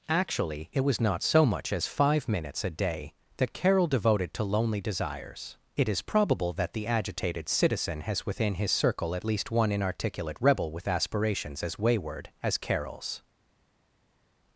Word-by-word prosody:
Actually, 85 - 0
it - - +1
was 135 -4 +2
not 100 -6 +1
so 160 0 +6
much 115 - -1
as - - 0
five 145 +1 +2
minutes 85 - -2
a 95 - -2
day 80 -4 -3 0.2
that - - 0
Carol 190 -1 +4
devoted 110 - +2
to 110 - -2
lonely 105 +1 0
desires. 100 -1 -5 0.2
It - - +2
is 100 - 0
probable 95 - +1
that 90 -3 -2
the 110 -2 -4
agitated 90 -8 -2
citizen 80 -2 +2
has - - -3
within 105 -3 -1
his 100 +1 -1
circle 85 +1 +1
at 90 +4 -5
least 110 0 -1
one 115 -2 +3
inarticulate 95 -5 -3
rebel 135 - +4
with 85 +5 -8
aspirations 95 -5 -1
as 85 -1 -4
wayward 115 0 0
as - - +2
Carol's. - - -4
105 Hz, 160 wpm, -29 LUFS, 85-115 Hz, 0.2 s, so